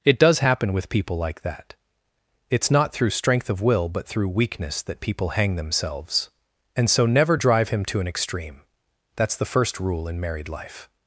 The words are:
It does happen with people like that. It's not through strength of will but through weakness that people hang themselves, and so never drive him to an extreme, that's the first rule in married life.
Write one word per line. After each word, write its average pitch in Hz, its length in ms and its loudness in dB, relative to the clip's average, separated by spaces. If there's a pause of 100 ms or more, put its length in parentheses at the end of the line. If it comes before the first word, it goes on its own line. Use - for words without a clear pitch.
It 135 140 6
does 160 220 6
happen 107 340 2
with 95 160 -2
people 92 280 0
like 82 260 -4
that. - 320 -10 (760)
It's - 220 0
not 143 200 4
through 113 200 0
strength - 380 0
of 98 120 -2
will 104 260 2
but 85 200 -6
through 101 220 -2
weakness 92 520 -2
that - 180 -10
people 98 300 -4
hang 98 280 0
themselves, 78 720 -6 (440)
and 120 140 2
so 127 160 4
never 147 300 4
drive 113 360 2
him 104 160 -2
to 104 140 -2
an 90 80 -4
extreme, 82 540 -8 (540)
that's - 200 -2
the - 100 -2
first - 340 0
rule 87 260 -2
in 85 140 -6
married 82 280 -6
life. - 400 -14 (180)